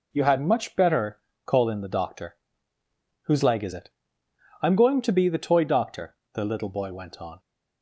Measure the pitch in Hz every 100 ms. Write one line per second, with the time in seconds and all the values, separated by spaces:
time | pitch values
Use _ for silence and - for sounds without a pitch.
0 | _ 143 139 135 147 233 - - 180 147
1 | 107 - _ _ - 131 113 104 98 98
2 | 92 - 85 _ _ _ _ _ _ _
3 | _ _ - 147 135 113 98 87 - _
4 | _ _ _ _ _ _ 160 190 240 277
5 | 233 185 180 160 - 170 147 135 - -
6 | 82 _ _ 110 104 107 104 101 98 90
7 | 90 - 87 90 _ _ _ _